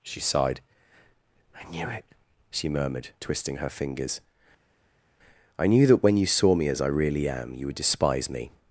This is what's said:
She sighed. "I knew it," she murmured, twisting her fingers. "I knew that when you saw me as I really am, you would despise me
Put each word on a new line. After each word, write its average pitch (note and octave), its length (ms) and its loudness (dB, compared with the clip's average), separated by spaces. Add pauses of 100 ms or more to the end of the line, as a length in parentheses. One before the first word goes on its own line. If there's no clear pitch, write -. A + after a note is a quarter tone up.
She - 180 -14
sighed. C2 420 0 (920)
"I - 140 -18
knew E2 180 -8
it," A#2 180 -10 (440)
she - 180 -6
murmured, C#2 420 -4 (100)
twisting - 380 -6
her C#2+ 120 -6
fingers. C2 500 -6 (1400)
"I F2 120 2
knew B2+ 180 8
that B2+ 160 6
when G#2 140 6
you F#2+ 100 2
saw F#2 300 4
me D#2 100 0
as C2+ 140 -2
I C#2 60 0
really D2 420 0
am, B1 260 -8
you C2+ 120 -8
would C#2 100 -8
despise C#2 520 0
me B1 220 -8 (200)